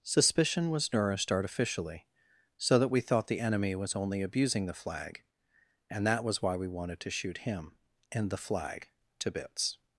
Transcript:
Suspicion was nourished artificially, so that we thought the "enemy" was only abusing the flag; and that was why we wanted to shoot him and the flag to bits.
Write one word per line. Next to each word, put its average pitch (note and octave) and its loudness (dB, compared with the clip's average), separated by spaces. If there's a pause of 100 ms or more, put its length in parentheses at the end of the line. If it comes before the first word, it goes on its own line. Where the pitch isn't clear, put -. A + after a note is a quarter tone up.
Suspicion E3 4
was D3+ -2
nourished G2+ 2
artificially, F#2+ -2 (500)
so - 6
that C3 6
we B2 4
thought A2+ 2
the G#2+ -2
"enemy" G2+ 0
was G2 -4
only G2 -2
abusing A2+ 0
the F2 4
flag; D#2 -8 (640)
and G#2 0
that A2+ 2
was A2 -2
why F#2 2
we F#2 -4
wanted F2 -6
to G2 -6
shoot - -6
him E2+ -8 (360)
and G#2+ -2
the F#2+ -2
flag - -6 (300)
to - -4
bits. - -6 (180)